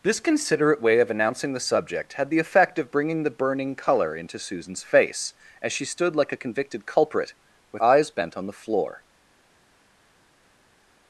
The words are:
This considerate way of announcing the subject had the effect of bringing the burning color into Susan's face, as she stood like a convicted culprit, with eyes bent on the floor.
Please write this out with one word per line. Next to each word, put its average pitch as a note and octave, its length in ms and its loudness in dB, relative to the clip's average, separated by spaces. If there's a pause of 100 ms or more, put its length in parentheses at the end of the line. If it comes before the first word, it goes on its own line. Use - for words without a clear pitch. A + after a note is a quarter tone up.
This A3 160 0
considerate D#3 640 2
way A2+ 160 6
of A2+ 140 4
announcing A2+ 420 -2
the B2+ 60 -6
subject E2+ 540 -4
had C#3 180 -4
the D#3+ 80 2
effect E3+ 400 2
of C3+ 120 -6
bringing D#3 340 -2
the C#3 140 -2
burning C3+ 380 -2
color F#2 400 2
into F2 240 -12
Susan's F2+ 440 -12
face, - 500 2 (280)
as A#2 120 -6
she - 100 -6
stood F3 320 -4
like D3 160 0
a B2+ 60 -6
convicted A#2+ 480 -8
culprit, D3+ 480 0 (400)
with G#2+ 100 -2
eyes C#3+ 260 4
bent E2+ 280 -6
on F#2+ 100 -8
the G2+ 60 -10
floor. F2+ 480 -4 (2000)